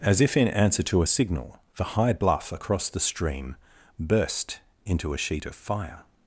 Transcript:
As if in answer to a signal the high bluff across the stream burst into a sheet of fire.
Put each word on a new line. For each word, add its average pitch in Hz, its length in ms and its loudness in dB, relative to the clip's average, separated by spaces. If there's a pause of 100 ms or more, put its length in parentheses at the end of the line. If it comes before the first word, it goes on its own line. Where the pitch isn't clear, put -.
As 101 180 4
if 139 160 4
in 127 120 6
answer 101 360 2
to 87 200 4
a 80 40 4
signal 80 540 -2 (160)
the - 200 -6
high 113 180 2
bluff 87 400 0
across - 360 -2
the - 120 -6
stream 67 560 -4 (420)
burst - 640 -2 (260)
into 82 260 -2
a 71 60 -4
sheet 76 260 -4
of - 120 -12
fire. 87 480 -8 (220)